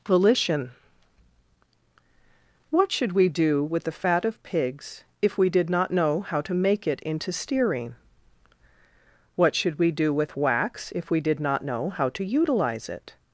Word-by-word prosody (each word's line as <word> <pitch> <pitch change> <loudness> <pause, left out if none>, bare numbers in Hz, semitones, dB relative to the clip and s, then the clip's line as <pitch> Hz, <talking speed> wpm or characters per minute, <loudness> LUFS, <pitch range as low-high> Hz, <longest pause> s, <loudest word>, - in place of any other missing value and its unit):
Volition. 180 - +3 2.0
What 380 +4 +3
should 245 - 0
we 185 0 +5
do 150 -3 +1
with 165 +3 -3
the 165 - -3
fat 175 +2 0
of 225 -1 -3
pigs 140 -6 -5 0.2
if 205 -1 +1
we 190 -1 +5
did 180 -2 +1
not 180 +1 +1
know 165 -2 +1
how 160 -7 -3
to 180 +4 -5
make 195 +1 +1
it 150 -3 -1
into 155 +3 -4
stearine? 180 - -2 1.4
What - - +4
should 165 -5 0
we 170 -1 +3
do 155 -1 0
with 150 -2 -2
wax 140 -5 -1
if 170 -1 -6
we 165 - +3
did 155 -1 -1
not 140 -1 -1
know 135 +6 -3
how 140 -9 -1
to 195 - -6
utilize 220 - 0
it? - - -12
170 Hz, 160 wpm, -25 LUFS, 150-190 Hz, 2.0 s, we